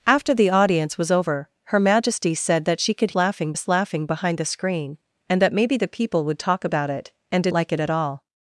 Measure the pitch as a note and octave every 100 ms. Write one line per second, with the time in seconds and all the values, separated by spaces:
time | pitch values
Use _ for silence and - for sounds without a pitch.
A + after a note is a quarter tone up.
0 | - C#4+ - A#3+ G3 F#3+ G3+ E3 D#3 -
1 | E3 F3+ E3+ C#3+ C#3+ _ - G#3 G3 G#3+
2 | A#3 - F3 D#3+ - E3 D#3+ E3+ - G#3+
3 | A3 F#3 F3+ - D#3 D3+ - F3+ G3+ D#3+
4 | D#3 D#3+ F3+ E3 D#3+ - F#3+ F3 C#3+ D3+
5 | _ _ _ F#3 F#3 F#3 A#3 C4 F3 -
6 | A3+ E3+ D3 D3+ - F#3 E3 D#3 D3 C#3
7 | - _ _ F#3 F3+ E3+ E3 D#3 D#3 D#3+
8 | D3+ C#3 _ _